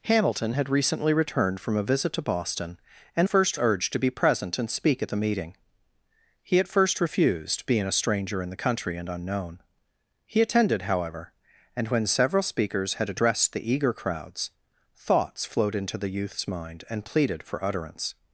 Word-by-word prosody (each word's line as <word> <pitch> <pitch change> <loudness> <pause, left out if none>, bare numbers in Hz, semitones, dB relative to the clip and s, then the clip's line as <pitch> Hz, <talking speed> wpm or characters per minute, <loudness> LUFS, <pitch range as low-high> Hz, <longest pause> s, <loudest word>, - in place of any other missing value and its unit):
Hamilton 210 - +2
had 135 +1 -1
recently 140 +2 +3
returned 125 -12 +1
from 110 +2 -2
a 105 - +2
visit 135 +8 0
to 165 - -2
Boston, 85 - -3 0.3
and 170 +3 +3
first 190 -1 +3
urged 110 -6 +2
to - - 0
be 130 -1 +2
present 90 -7 +1
and 115 -3 -2
speak 145 -5 +1
at - - -2
the - - -4
meeting. 105 -5 -2 0.8
He 180 - +3
at 185 -1 +1
first 190 -1 +3
refused, 90 - +1
being 110 -6 +2
a 95 - -3
stranger 100 -2 +1
in 90 0 -6
the 95 - -10
country 115 -8 -1
and 85 +1 -8
unknown. 90 0 -6 0.6
He 225 - +1
attended, 225 -2 +3
however; 85 -4 -3 0.4
and 115 -2 -3
when 115 -3 +1
several 130 - +4
speakers 100 - -1
had 110 -2 -2
addressed 115 +3 +3
the 115 +2 -2
eager 135 -3 +2
crowds, 85 -9 -5 0.4
thoughts - - 0
flowed 105 -1 -1
into 95 -2 -3
the 100 0 -4
youth's 100 +1 -4
mind 85 -3 -8
and 110 -2 -5
pleaded 145 +3 0
for - - -8
utterance. 95 -5 -4
105 Hz, 175 wpm, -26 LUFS, 95-140 Hz, 0.8 s, several